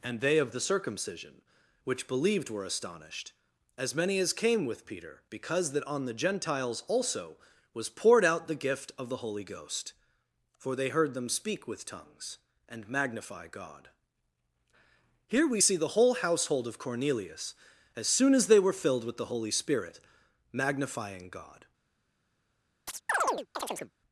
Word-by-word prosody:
And 120 -2 -6
they 140 +3 +4
of 140 -7 +2
the 125 - -6
circumcision 195 - -3 0.4
which - - -4
believed 190 +9 0
were 105 -3 -6
astonished, - - -7 0.4
as 130 0 -3
many 185 +4 +1
as 175 -2 +3
came 225 +4 +2
with - - -8
Peter, - - -14
because 170 -2 -2
that 145 +1 -2
on 140 -2 -4
the 120 - -5
Gentiles 135 - -2
also 250 0 -1 0.4
was - - -6
poured 235 +1 +7
out 165 -1 +3
the 160 - -3
gift 135 -1 -4
of 130 -2 -8
the 130 - -4
Holy 105 -4 -7
Ghost. 90 - -7 0.6
For 130 0 -5
they 135 0 -1
heard 150 -1 +1
them 125 -2 -6
speak 185 - -2
with - - -9
tongues, - - -12 0.3
and 115 -3 -14
magnify 130 -2 -4
God." - - -16 1.4
Here 285 +10 +4
we 230 -9 0
see 190 0 +8
the 160 -2 -1
whole 245 +4 +5
household 170 - +1
of 115 -1 -9
Cornelius 145 - -4 0.4
as - - -4
soon 270 +2 +7
as 255 -5 +5
they 220 -1 +10
were 190 -1 +3
filled 130 -11 0
with 120 - -7
the - - -6
Holy 115 -3 -5
Spirit - - -1 0.5
magnifying 120 -9 -3
God. - - -17
140 Hz, 150 wpm, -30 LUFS, 120-190 Hz, 1.4 s, they